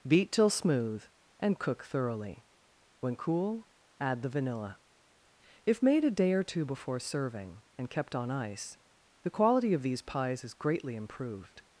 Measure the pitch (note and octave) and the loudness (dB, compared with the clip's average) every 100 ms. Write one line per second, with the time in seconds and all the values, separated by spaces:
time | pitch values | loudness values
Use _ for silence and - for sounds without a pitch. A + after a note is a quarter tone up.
0 | C3 E3 G3 - G#3+ - F3+ C3+ A2+ G#2+ | 6 4 6 4 4 4 2 2 0 -4
1 | - _ _ _ G3+ G3 - B2 - C#3 | -10 _ _ _ 0 0 -2 -4 -4 -2
2 | B2 A2+ G#2 - _ _ _ _ _ _ | -2 -4 -8 -12 _ _ _ _ _ _
3 | B2+ A#2+ - E3+ G3 A3+ - _ _ _ | -6 -4 -2 0 0 -4 -10 _ _ _
4 | C3+ B2 C3 C#3+ C3 A#2 G2+ G2+ _ _ | -2 -2 -2 -2 -2 -4 -8 -10 _ _
5 | _ _ _ _ - - - A3+ C4 D4+ | _ _ _ _ -20 -4 0 4 4 6
6 | D4+ G3+ F#3 F#3+ F#3 F3 C#3+ C3+ - B2+ | 4 4 4 4 0 -2 -2 -4 -4 -6
7 | - D3 C3+ A2+ F#2+ F#2 _ - B2 D#3 | -4 -4 -4 -6 -10 -14 _ -10 -6 -4
8 | C#3+ C3 A#2+ C3+ A2 G2+ - - _ _ | -4 -4 -4 -4 -4 -8 -14 -16 _ _
9 | _ _ F3 - G#3+ B3+ A#3+ E3 C3 B2+ | _ _ -8 2 4 4 4 2 0 -4
10 | - C#3 C3 B2+ A#2+ - D3+ D#3+ C3+ A2+ | -4 -2 -2 -4 -8 -4 -2 -2 -4 -8
11 | G#2+ - B2 G2+ F#2 - _ _ | -10 -10 -8 -8 -12 -20 _ _